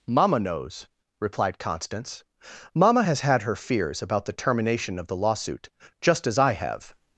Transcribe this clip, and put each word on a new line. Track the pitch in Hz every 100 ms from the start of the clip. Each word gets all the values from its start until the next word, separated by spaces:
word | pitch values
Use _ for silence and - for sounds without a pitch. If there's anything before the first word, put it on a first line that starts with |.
| -
"Mamma | 123 196 135
knows," | 92 80 62 - - _ _ _
replied | 104 - 98 90
Constance. | 107 85 - 101 123 - _ _ - - -
"Mamma | 160 202 233
has | 196 139
had | 143 127
her | 107 101
fears | - 120 80 -
about | 104 104 -
the |
termination | - - 120 113 117 - 90
of | 85
the | 92
lawsuit, | 107 110 - 62 - _ - _
just | - 165
as | 127 110
I | 135
have. | 95 71 53 - - _